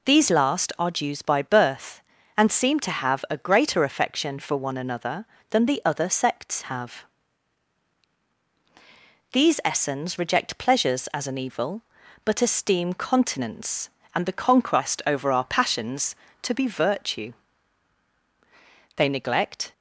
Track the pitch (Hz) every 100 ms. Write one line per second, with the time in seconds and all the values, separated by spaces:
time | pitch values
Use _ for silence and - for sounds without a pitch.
0 | - 294 294 165 135 180 - - 175 170
1 | 143 143 - 143 139 214 151 135 - -
2 | _ _ _ - 214 - 254 302 - 156
3 | 131 135 - 147 - 202 294 180 139 -
4 | - - 147 139 - 143 135 131 127 123
5 | 123 160 - _ _ 220 233 285 165 151
6 | 180 - 240 - - - - 127 120 -
7 | - _ _ _ _ _ _ _ _ _
8 | _ _ _ _ _ _ _ - - -
9 | _ _ _ 254 320 302 - - - 139
10 | 170 - 170 175 - - - 254 135 127
11 | - 147 139 131 131 - 127 214 _ _
12 | - - - 214 240 - - 180 175 180
13 | - 254 247 135 117 - - - - _
14 | _ 170 180 - - 254 - 135 - -
15 | - 143 139 127 131 - 247 - 113 139
16 | - - - _ - 240 262 185 175 202
17 | - - 110 - _ _ _ _ _ _
18 | _ _ _ _ _ _ _ _ _ -
19 | 143 135 - 127 202 - - _